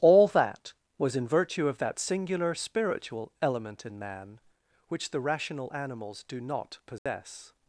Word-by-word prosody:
All 190 +5 +12
that - - +2 0.2
was 135 -2 +1
in 125 -3 0
virtue 165 +1 +3
of 140 - -1
that - - -2
singular 185 -3 0
spiritual 170 - -2
element 110 -5 -1
in 105 -3 -11
man 100 +1 -11 0.5
which 170 - -4
the - - -1
rational 145 -2 -2
animals 120 -8 -7
do 125 - -7
not 130 +4 -6
possess. - - -8
140 Hz, 150 wpm, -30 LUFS, 115-170 Hz, 0.5 s, All